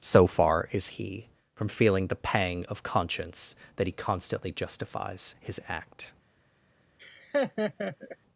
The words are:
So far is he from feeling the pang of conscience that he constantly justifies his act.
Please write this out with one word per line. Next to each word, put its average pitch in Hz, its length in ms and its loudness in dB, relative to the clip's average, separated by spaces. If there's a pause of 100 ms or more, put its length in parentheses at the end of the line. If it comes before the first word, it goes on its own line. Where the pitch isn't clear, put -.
So 95 240 10
far 82 460 2
is 101 160 -2
he 101 400 -8 (260)
from 110 140 -6
feeling 98 400 4
the 95 80 -2
pang 90 540 -2
of - 140 -8
conscience - 720 -2 (180)
that 98 100 0
he 92 60 -2
constantly - 600 -4
justifies 98 880 -4
his - 260 -6
act. - 460 -10 (2250)